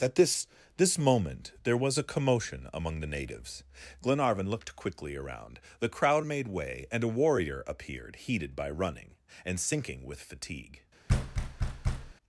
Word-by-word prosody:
At 125 0 +2
this 180 -3 +6 0.3
this 185 0 +7
moment 120 - +3
there 120 0 +4
was 135 +3 +3
a - - +2
commotion 120 - +1
among 80 0 -4
the 75 -1 -5
natives. 60 -3 -7 0.4
Glenarvan 125 -7 +3
looked 115 +1 -5
quickly 70 -1 -6
around; 65 -3 -10 0.2
the 115 -1 0
crowd 150 +2 +5
made 145 -4 -2
way, 65 -10 -5
and 115 0 0
a 115 -1 +1
warrior 105 - +3
appeared 65 -3 -9
heated 65 -2 -3
by 70 0 -4
running, 75 - -4 0.3
and 90 +1 -3
sinking 120 - -1
with 75 +2 -11
fatigue. - - -11
100 Hz, 145 wpm, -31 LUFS, -, 0.4 s, this